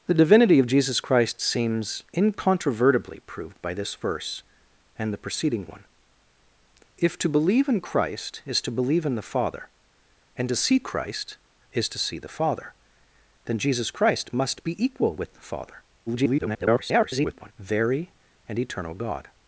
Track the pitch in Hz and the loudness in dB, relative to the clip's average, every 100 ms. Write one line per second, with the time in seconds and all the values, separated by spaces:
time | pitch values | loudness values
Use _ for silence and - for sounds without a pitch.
0 | - 160 160 220 233 151 123 135 135 123 | 2 4 8 8 10 6 6 4 2 -2
1 | - 127 113 - - 123 117 113 104 - | 2 4 4 -2 -4 0 0 -2 -4 -10
2 | - - 208 202 190 190 151 110 131 123 | -6 0 2 2 0 2 0 4 4 4
3 | 87 80 - - 85 - 87 92 101 - | -2 -16 -14 -12 -12 -8 -8 -6 -8 -6
4 | 104 80 - - _ _ _ _ _ - | -6 -6 -8 -12 _ _ _ _ _ -6
5 | 110 101 101 - 156 113 87 - - _ | -6 -4 -6 -4 -2 -4 -8 -16 -20 _
6 | _ _ _ _ _ _ _ _ _ - | _ _ _ _ _ _ _ _ _ -2
7 | 170 - 160 151 160 240 277 220 - 135 | -2 0 2 2 4 2 2 0 0 0
8 | 80 101 - - - 123 - 117 127 170 | 0 -4 -12 -14 -6 -4 -4 -2 0 0
9 | 151 117 - 131 101 - - _ _ _ | 0 -4 -4 -2 -2 -4 -16 _ _ _
10 | _ _ _ - 123 120 - 262 - 76 | _ _ _ -6 -2 0 2 2 2 -6
11 | 76 - - - _ _ _ 120 110 - | -4 -8 -12 -16 _ _ _ -4 -4 -4
12 | - 82 - - 156 127 - _ _ _ | -6 -6 -12 -2 -2 -2 -8 _ _ _
13 | _ _ _ _ - 113 135 123 113 - | _ _ _ _ -6 -2 0 -2 -4 0
14 | 208 117 - 127 131 - 160 170 254 - | 0 0 -4 -4 -2 -4 -6 -2 -4 0
15 | 110 78 87 - - 69 65 - _ _ | -2 0 -8 -10 -10 -10 -10 -16 _ _
16 | - 117 131 139 - 110 110 120 - 233 | -6 0 0 0 -2 -2 2 0 2 0
17 | - 127 151 - - - 95 107 113 135 | 2 0 -2 -4 -20 -18 -2 0 2 0
18 | 175 _ _ _ - 110 123 - 82 90 | -4 _ _ _ -6 -4 -4 -6 -8 -6
19 | 117 71 - _ | -6 -6 -8 _